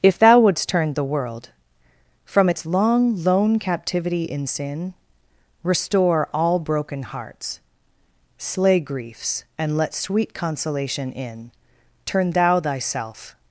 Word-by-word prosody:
If 190 -1 +7
thou 230 +2 +10
would'st 200 -8 +4
turn 160 -5 0
the 145 - -2
world 125 -4 -5 0.8
From 195 -2 +4
its 170 -2 -1
long, 220 +4 +2
lone 200 +5 +3
captivity 175 -2 -2
in 145 -4 -5
sin, 145 +7 -5 0.7
Restore 180 -2 +2
all 170 +3 +2
broken 150 -3 -4
hearts, 115 - -9 0.8
Slay 190 -1 +2
griefs, 130 -7 -5
and 155 -1 -2
let 155 -1 -1
sweet 210 +3 -2
consolation 140 -5 -4
in, 120 -2 -10 0.5
Turn 185 -3 0
thou 180 0 +4
thyself. 130 - -5
165 Hz, 120 wpm, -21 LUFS, 140-185 Hz, 0.8 s, thou